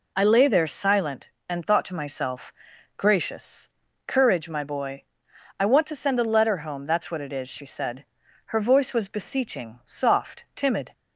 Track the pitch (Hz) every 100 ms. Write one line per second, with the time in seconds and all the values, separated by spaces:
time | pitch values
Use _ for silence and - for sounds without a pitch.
0 | _ - 202 226 277 196 160 - 196 202
1 | 156 131 - _ - 175 165 208 - 180
2 | 147 - 135 127 - _ - - _ -
3 | 202 196 - - - - - _ _ _
4 | - 262 262 175 160 156 147 143 139 139
5 | _ _ _ - - _ 202 269 311 302
6 | 285 247 226 220 220 180 156 143 143 170
7 | - 160 143 135 127 - 139 - 135 127
8 | - _ _ _ _ 220 208 269 262 233
9 | 202 214 - 269 240 139 117 110 - -
10 | 240 151 - - _ - 277 180 135 _
11 | _